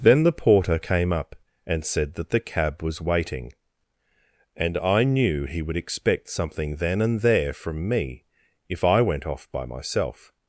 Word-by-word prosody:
Then 150 +5 +8
the 170 +1 +6
porter 95 - +4
came 90 +1 0
up 80 -4 -4 0.3
and 80 -1 -2
said 75 -2 -1
that - - -8
the - - +3
cab 75 -2 -3
was 80 +1 -5
waiting; 80 -7 -2 1.0
and 85 +1 -1
I 100 +5 +3
knew 125 - +2
he 85 +4 -6
would 80 +1 -5
expect 85 - -1
something 75 -1 -4
then 85 +6 0
and 115 0 +1
there 110 -11 +4
from 80 +1 -7
me 85 - -2 0.4
if - - -7
I - - +6
went - - -1
off - - -8
by 65 - -5
myself. 60 +1 -5
85 Hz, 170 wpm, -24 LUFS, 75-100 Hz, 1.0 s, Then